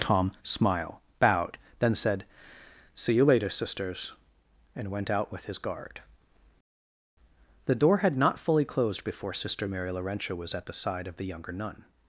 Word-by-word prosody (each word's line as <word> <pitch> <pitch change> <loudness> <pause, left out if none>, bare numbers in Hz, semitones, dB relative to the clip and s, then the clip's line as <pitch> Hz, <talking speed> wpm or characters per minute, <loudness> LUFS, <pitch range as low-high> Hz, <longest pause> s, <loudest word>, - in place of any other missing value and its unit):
Tom 95 -2 +3
smile, - - 0 0.2
bowed, - - +4 0.2
then 115 -2 +3
said, 100 -3 +3 0.7
"See 120 - +3
you 120 +4 +6
later, 120 -8 +6
Sisters," 95 0 -2 0.6
and 100 - -7
went 100 0 -5
out 105 0 -1
with - - -11
his - - -6
guard. - - -8 1.6
The 130 - +3
door 155 - +6
had 190 -9 +2
not 135 - +4
fully 155 -3 +3
closed 115 -9 -1
before - - -6
Sister 105 - -1
Mary 90 -2 -4
Laurentia 95 +1 -4
was 85 -1 -3
at - - -7
the - - -10
side 90 0 -1
of 90 -3 -11
the 95 - -7
younger 85 -1 -9
nun. 105 +2 -8
100 Hz, 165 wpm, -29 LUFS, 95-120 Hz, 1.6 s, you